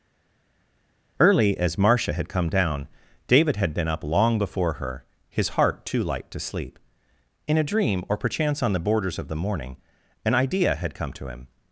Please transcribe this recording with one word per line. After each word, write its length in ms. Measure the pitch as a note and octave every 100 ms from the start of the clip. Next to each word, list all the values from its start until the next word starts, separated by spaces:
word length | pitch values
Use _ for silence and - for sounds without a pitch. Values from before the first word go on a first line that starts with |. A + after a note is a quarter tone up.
| _ _ _ _ _ _ _ _ _ _ _ _
Early 380 | F3 F3+ G#2 -
as 220 | F2 F2+
Marcia 340 | G#2 A#2+ -
had 160 | E2 D#2+
come 220 | F#2+ E2+
down, 400 | F#2+ E2+ C#2+ C#2 - _ _ -
David 260 | C3 D#3+
had 180 | G2+ F2+
been 140 | D#2+ D#2+
up 160 | D#2
long 340 | D2+ E2 A#2 A2+
before 360 | G2+ G2 E2+
her, 320 | C#2 C2 B1+ _ _ _
his 200 | - G2+
heart 360 | - B2 -
too 180 | - B2
light 260 | F2 C2 -
to 100 | F2+
sleep. 360 | - F#2 C2+ - _ _ _ _ _ _ -
In 100 | D#3
a 60 |
dream, 400 | D3 G#3+ D#3 F#2+ F#2
or 80 | G#2
perchance 460 | A#2 - D3+ D3
on 100 | A#2
the 60 | F#2
borders 400 | F2 A2 F#2+ D#2+
of 100 | D2
the 60 |
morning, 420 | D#2 F#2+ F#2 B1+ C2 _ _ _ _
an 80 | A3
idea 420 | B2 C3 F#3+ C#3
had 200 | C#2+ E2+
come 180 | - C#2+
to 140 | - C2+
him. 220 | A#1+ B1+ _ _